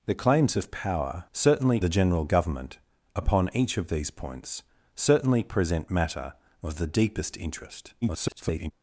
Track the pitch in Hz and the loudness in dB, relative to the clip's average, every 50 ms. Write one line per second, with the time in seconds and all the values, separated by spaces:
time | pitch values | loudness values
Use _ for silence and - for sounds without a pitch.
0 | _ - 101 - - 127 135 156 147 113 - 101 - - - - - 101 90 80 | _ -4 -4 2 4 4 6 6 4 4 2 0 -4 -4 -10 -6 -4 -2 0 0
1 | 69 67 - 90 87 _ _ - - 143 147 - 131 131 120 110 92 87 85 101 | -2 -2 -6 -10 -12 _ _ 2 4 4 4 6 4 2 2 4 2 2 4 4
2 | 95 90 87 82 78 76 - 87 - 85 71 64 65 65 - - _ _ _ _ | 4 4 4 2 0 2 2 2 2 2 -4 -6 -8 -12 -14 -20 _ _ _ _
3 | _ _ _ 101 85 - 104 95 92 92 - 120 127 117 - 107 85 - 85 76 | _ _ _ -2 0 2 4 4 2 2 2 0 0 0 0 -4 -4 -2 -4 -4
4 | 76 - _ - - 69 64 64 - - - - _ _ _ _ _ _ _ - | -4 -6 _ -10 -12 -10 -10 -12 -12 -14 -14 -14 _ _ _ _ _ _ _ -4
5 | - - 147 147 135 131 127 117 104 - - 104 90 82 85 82 73 - 92 90 | 2 2 2 4 4 2 2 2 0 -2 0 0 0 2 0 -2 -2 -2 0 0
6 | 82 80 - 71 67 67 - _ _ _ _ _ - 80 76 76 85 78 78 110 | 0 -2 -4 -10 -10 -12 -14 _ _ _ _ _ -10 -8 -4 -4 -6 -2 0 0
7 | 113 110 - - 82 - - - 90 80 76 - - - - - _ - _ _ | 0 0 0 -6 -8 -8 -10 -8 -8 -8 -8 -10 -16 -16 -18 -20 _ -20 _ _
8 | 120 110 82 - - - - - - - 82 78 - 78 _ _ | -4 -4 -4 -2 -6 -6 -6 -6 -6 -6 -6 -4 -6 -10 _ _